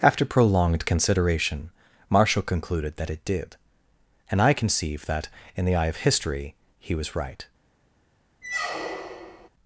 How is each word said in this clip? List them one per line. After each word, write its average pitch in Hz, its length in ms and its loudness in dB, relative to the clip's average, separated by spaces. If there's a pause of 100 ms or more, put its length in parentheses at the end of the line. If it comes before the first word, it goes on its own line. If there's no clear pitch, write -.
After - 220 4
prolonged 92 600 4
consideration 85 800 0 (400)
Marshall 104 320 4
concluded 80 540 -4
that 80 160 -6
it 80 120 -8
did, - 320 -4 (760)
and 95 100 2
I 127 100 6
conceive 85 540 -2
that, 78 240 -4 (260)
in 92 100 -2
the 90 100 2
eye 82 100 2
of 80 120 -2
history, 71 580 -2 (240)
he - 160 -4
was 78 200 -6
right. 69 320 -8 (2250)